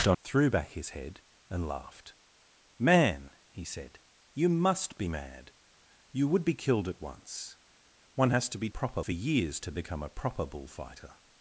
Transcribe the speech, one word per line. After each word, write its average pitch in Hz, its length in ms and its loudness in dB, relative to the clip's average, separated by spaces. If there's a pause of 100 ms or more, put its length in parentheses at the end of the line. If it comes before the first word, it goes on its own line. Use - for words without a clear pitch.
Don 92 160 4
Threw 139 300 2
back 98 200 2
his - 220 -10
head 73 280 -10 (300)
and 87 180 -2
laughed. - 460 -10 (680)
"Man," 113 520 4 (180)
he 90 160 -10
said, - 340 -12 (340)
"you 156 140 2
must 175 500 2
be 92 120 -2
mad! 67 420 -8 (600)
You 139 160 2
would 170 160 2
be 165 80 4
killed 107 340 2
at 90 140 -6
once. - 560 -12 (580)
One 131 160 4
has 123 160 2
to - 100 -6
be 107 120 -2
proper - 340 -4
for 82 120 -4
years 92 500 0
to 87 120 -8
become 82 300 -6
a 76 80 -6
proper - 340 -4
bullfighter." 69 680 -12 (260)